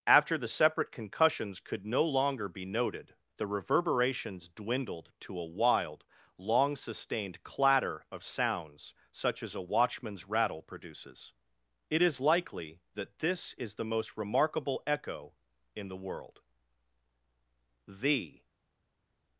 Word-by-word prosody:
After 150 +2 +8
the 125 -6 -4
separate 155 +6 +3
concussions 110 - +1
could 95 - -7
no 120 +7 +3
longer 135 -8 +1
be 95 +1 -9
noted, 115 +6 -2 0.2
the 110 - -2
reverberations 105 - +1
dwindled 105 - -4
to 95 - -8
a 85 - -4
wild, 105 +9 +2 0.3
long 120 +9 +3
sustained 110 -7 -5
clatter 135 - +3
of - - -10
sounds 75 -1 -2 0.2
such - - -1
as - - -5
a - - -4
watchman's 100 -1 0
rattle 105 -7 +1
produces. - - -13 0.6
It 160 +2 +3
is 165 -7 +4
likely 140 - +1 0.2
that 100 -1 -8
this 175 +2 -1
is 110 -4 -7
the - - -4
most 110 -1 -2
remarkable 135 +7 +1
echo 150 0 -3 0.4
in 100 - -7
the 95 -1 -8
world. 95 0 -9 1.5
The 130 +7 0
115 Hz, 125 wpm, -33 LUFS, 95-140 Hz, 1.5 s, After